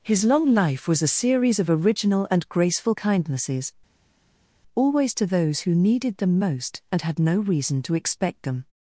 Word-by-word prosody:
His 215 -2 +1
long 275 +3 +4
life 160 -10 0
was 165 -2 +1
a - - +2
series 245 - +2
of 180 -4 -1
original 195 +3 +1
and 175 -3 0
graceful 175 +6 +1
kindnesses, 145 - -2 1.0
always 275 -1 +2
to 215 - 0
those 165 -5 0
who 175 -2 0
needed 225 +4 +1
them 185 -2 +1
most 140 -11 -4
and 180 -3 -1
had 165 0 -5
no 165 +4 +2
reason 145 -9 -1
to 165 +6 -3
expect 175 +2 -3
them. 130 -2 -5
180 Hz, 170 wpm, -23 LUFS, 160-215 Hz, 1.0 s, long